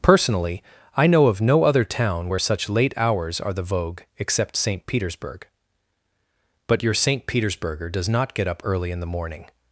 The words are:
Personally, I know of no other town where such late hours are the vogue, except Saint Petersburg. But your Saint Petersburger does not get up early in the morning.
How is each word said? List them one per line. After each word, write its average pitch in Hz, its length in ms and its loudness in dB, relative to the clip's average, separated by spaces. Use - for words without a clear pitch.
Personally, 98 600 2
I 147 100 4
know 160 200 6
of 104 140 2
no 139 220 4
other 139 220 4
town 90 440 -2
where 92 120 -2
such - 320 -2
late 120 260 2
hours 95 440 -2
are 101 120 -4
the 92 120 -4
vogue, 87 360 -4
except - 380 -4
Saint 98 300 -4
Petersburg. 87 600 -6
But 117 160 0
your 113 120 2
Saint 139 320 0
Petersburger 85 640 -4
does 92 180 -4
not 120 260 -2
get 95 140 -2
up 85 160 -6
early 90 260 -2
in 87 100 -6
the 85 60 -6
morning. 85 400 -8